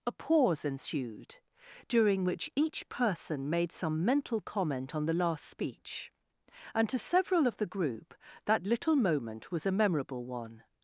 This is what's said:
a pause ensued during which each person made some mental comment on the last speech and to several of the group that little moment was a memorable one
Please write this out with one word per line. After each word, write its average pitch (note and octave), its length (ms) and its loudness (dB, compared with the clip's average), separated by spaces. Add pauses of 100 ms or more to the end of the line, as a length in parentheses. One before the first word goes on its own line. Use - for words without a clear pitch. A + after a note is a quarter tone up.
a A#3+ 40 0
pause B3+ 540 2
ensued C3+ 720 -4 (500)
during G#3 360 4
which F3 320 0
each D4+ 320 0
person D#3+ 600 -2
made E3+ 220 0
some D#3+ 340 0
mental B3 340 0
comment D3 560 -2
on D3+ 100 2
the E3 80 2
last E3+ 300 0
speech - 680 -10 (600)
and A3 140 2
to C4 100 -2
several F4 480 2
of A#3 120 0
the G3+ 80 0
group D#3 480 -4 (320)
that F3+ 180 2
little A#3+ 320 2
moment C#3 560 0
was F3 140 -2
a G3 60 2
memorable D#3 520 0
one A#2 400 -8 (200)